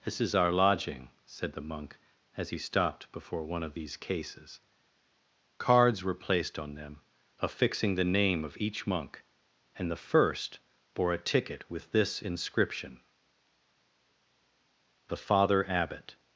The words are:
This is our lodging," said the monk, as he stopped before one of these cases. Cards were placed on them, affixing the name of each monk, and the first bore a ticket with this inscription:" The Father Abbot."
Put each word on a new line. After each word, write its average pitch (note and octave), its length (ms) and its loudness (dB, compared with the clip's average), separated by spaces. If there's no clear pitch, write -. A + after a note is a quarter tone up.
This - 160 -6
is G#2 140 0
our F2+ 180 4
lodging," F2+ 600 2
said - 280 -6
the D2+ 80 -8
monk, D2+ 360 -8
as F#2 140 -6
he - 80 -6
stopped - 540 -2
before - 320 -8
one E2 180 -4
of D#2+ 140 -6
these D#2 240 -8
cases. - 640 -8
Cards A#2+ 480 4
were F#2 100 -2
placed - 440 -2
on D2 160 -8
them, D2 260 -14
affixing G2+ 540 0
the F2+ 100 2
name F#2 400 2
of D2+ 140 -10
each G#2+ 300 -4
monk, E2+ 380 -4
and F2 140 -4
the F2 60 -2
first - 640 0
bore F2 220 0
a E2+ 40 -4
ticket - 520 -2
with E2 220 -8
this G#2+ 280 2
inscription:" F2 800 -2
The F2+ 80 -4
Father G2 520 4
Abbot." E2+ 480 -2